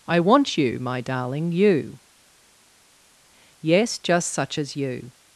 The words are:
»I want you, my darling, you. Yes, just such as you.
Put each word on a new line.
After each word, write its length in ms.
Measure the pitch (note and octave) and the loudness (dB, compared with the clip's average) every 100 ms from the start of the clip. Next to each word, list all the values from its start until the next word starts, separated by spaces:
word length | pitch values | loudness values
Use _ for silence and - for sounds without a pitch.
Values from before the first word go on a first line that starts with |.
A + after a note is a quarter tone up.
| - | 2
»I 120 | E3+ | 2
want 380 | F3 C#4 C#4 - | 6 4 4 0
you, 220 | C3 B2 | 0 -2
my 200 | B2 B2+ | -4 -6
darling, 520 | A#2 C3 B2 C#3+ E3+ | -4 -4 -4 -4 -4
you. 480 | E3+ G#3 D#3 - C#3 _ _ _ _ _ _ _ _ _ _ _ _ _ _ _ _ | 2 4 2 -2 -14 _ _ _ _ _ _ _ _ _ _ _ _ _ _ _ _
Yes, 380 | D#3 F3 A3+ - | 2 2 2 -4
just 340 | - F3 - | 0 0 0
such 260 | - C#3 - | -6 -4 -6
as 180 | C#3+ | -6
you. 380 | D3 C3+ B2 B2 _ _ | -6 -6 -6 -12 _ _